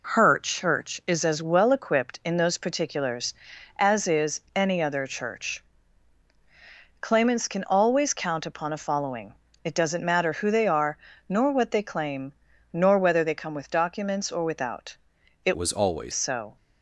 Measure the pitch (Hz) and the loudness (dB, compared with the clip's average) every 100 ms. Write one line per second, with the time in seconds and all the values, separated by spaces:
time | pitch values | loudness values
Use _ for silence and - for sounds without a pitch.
0 | - - 190 143 - - 180 135 - - | 0 4 6 6 0 -2 0 0 -2 -10
1 | - 165 165 151 160 175 226 269 - 143 | -4 0 0 0 2 4 4 2 2 -2
2 | 123 - 170 175 170 - 185 - 160 151 | -2 -8 -4 0 0 0 -6 -4 -4 -2
3 | 135 120 - - - - - - 202 214 | -4 -4 -8 -10 -20 -20 -18 2 2 4
4 | 196 156 151 - _ 196 196 180 151 139 | 2 0 0 -4 _ -2 0 0 -2 -2
5 | 135 - 120 95 - - _ _ _ _ | -6 -6 -8 -8 -10 -10 _ _ _ _
6 | _ _ _ _ _ - - - - _ | _ _ _ _ _ -20 -20 -20 -20 _
7 | - 220 233 233 - 196 - 190 220 262 | 2 4 4 2 -2 -6 0 4 4 4
8 | 294 - 180 160 160 - 151 151 - 147 | 2 -2 -2 -2 -4 -8 -6 -6 -2 -2
9 | 143 120 101 - _ _ 160 160 165 175 | -2 -6 -12 -20 _ _ -4 0 0 0
10 | 175 175 170 151 208 220 214 156 151 151 | 0 2 2 0 0 2 2 2 0 -4
11 | - - _ 196 277 269 233 214 208 170 | -18 -20 _ 0 2 2 0 0 -2 -4
12 | 151 139 135 _ _ _ _ 170 190 202 | -4 -6 -10 _ _ _ _ 2 4 6
13 | 180 165 160 151 160 151 - 170 175 - | 4 4 0 -2 -6 -8 -2 0 0 -2
14 | 202 196 202 175 165 156 127 104 - - | -4 -4 -4 -4 -4 -2 -4 -6 -12 -20
15 | _ _ _ _ 92 87 87 - 98 80 | _ _ _ _ -2 -2 -2 0 0 0
16 | 60 - - 123 107 - _ _ | -6 -6 -4 -6 -8 -16 _ _